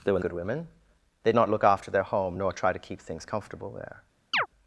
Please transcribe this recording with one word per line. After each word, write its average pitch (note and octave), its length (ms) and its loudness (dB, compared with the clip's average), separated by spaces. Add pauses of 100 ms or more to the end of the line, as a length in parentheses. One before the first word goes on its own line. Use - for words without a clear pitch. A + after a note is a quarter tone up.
They G2+ 80 2
were F#2+ 80 4
good F2+ 120 -2
women; G#2+ 360 -6 (560)
they A2+ 120 4
not A2+ 140 6
look G#2+ 160 2
after G2+ 240 4
their G2 140 2
home F#2+ 360 -2
nor F#2+ 160 0
try F#2 200 0
to F2+ 80 -6
keep - 200 -12
things E2 240 -10
comfortable G2+ 460 -10
there. - 320 -14 (640)